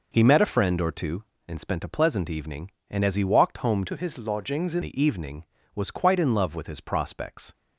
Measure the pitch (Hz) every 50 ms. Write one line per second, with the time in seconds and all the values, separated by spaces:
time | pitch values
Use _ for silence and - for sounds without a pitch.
0 | _ _ - 117 113 123 143 160 208 - - 123 101 92 90 85 85 82 80 -
1 | - 78 82 98 - _ _ _ _ - 82 78 - - 92 82 - 82 - -
2 | 156 165 127 104 85 76 80 78 73 78 73 71 85 95 _ _ _ _ - 101
3 | 101 101 87 101 98 92 101 131 165 - _ - - 120 107 98 95 - 170 -
4 | 175 170 - - 110 110 104 107 98 - 139 151 180 175 156 175 87 78 - 131
5 | 147 151 113 90 78 69 73 76 - _ _ _ _ _ _ 101 98 - - -
6 | - 180 190 180 165 135 113 104 95 82 73 82 73 - 76 - _ - 101 82
7 | 73 - - - 55 50 _ - - - _ _ _ _ _